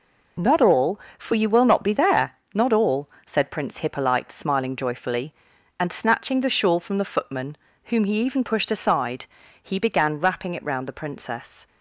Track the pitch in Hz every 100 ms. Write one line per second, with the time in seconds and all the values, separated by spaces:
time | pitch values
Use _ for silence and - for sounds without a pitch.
0 | _ _ _ - 180 311 220 135 143 208
1 | - - - 226 214 226 247 185 202 214
2 | 359 147 131 _ _ 196 247 220 202 135
3 | 147 - - 151 139 - 135 - - -
4 | 131 127 - - 151 139 131 131 131 120
5 | - 120 147 _ _ _ _ - 180 -
6 | 220 - - 262 254 - 196 170 - 196
7 | 196 - - 131 135 147 _ _ - 233
8 | 196 214 254 269 247 220 - 220 - 160
9 | 120 127 - _ - _ - 190 226 180
10 | 151 151 185 - 185 170 147 131 131 -
11 | 151 - - 120 - - - _